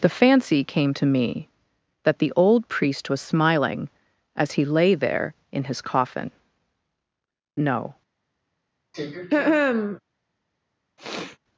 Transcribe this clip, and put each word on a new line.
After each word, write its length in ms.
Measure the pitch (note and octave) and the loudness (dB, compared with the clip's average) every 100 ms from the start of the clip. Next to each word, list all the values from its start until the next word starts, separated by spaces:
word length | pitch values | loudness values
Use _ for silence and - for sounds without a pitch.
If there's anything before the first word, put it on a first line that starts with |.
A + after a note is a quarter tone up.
The 80 | E3+ | 2
fancy 540 | - B3+ C4+ - D3 | 4 6 6 4 0
came 320 | C3+ E3 C#3+ | 0 0 0
to 100 | C#3 | 2
me 420 | C#3+ C3+ A#2 - D#3 _ _ _ _ _ | 2 2 0 -4 -12 _ _ _ _ _
that 140 | D#3+ D3+ | -2 0
the 160 | D3 | 0
old 320 | - F#3 A#3 - | 2 4 4 0
priest 440 | - C#3+ C3+ - | -2 -2 -2 -6
was 100 | C#3 | -6
smiling 680 | - E3 D#3 D#3+ C3 A2+ - _ _ _ _ | -2 0 2 2 0 -4 -10 _ _ _ _
as 180 | - D3 | -4 -4
he 120 | - | -2
lay 300 | C#3+ D#3 F3+ | 0 2 2
there 400 | E3+ B2+ - - - _ | 2 -2 -4 -6 -10 _
in 140 | - | -10
his 160 | C3 B2 | -8 -8
coffin. 500 | - C3+ B2+ - - _ _ _ _ _ _ _ _ _ _ _ _ - | -2 -2 -2 -6 -12 _ _ _ _ _ _ _ _ _ _ _ _ -4
No. 380 | D3 A#2 - - _ _ _ _ _ _ _ _ _ - C#3+ - F3+ D4 C#4+ D4+ C#4 A#3 G#3 F#3+ _ _ _ _ _ _ _ _ _ _ - - - - _ | -2 -2 -6 -14 _ _ _ _ _ _ _ _ _ -12 -12 -12 -2 0 2 2 2 0 -4 -8 _ _ _ _ _ _ _ _ _ _ -12 -12 -12 -18 _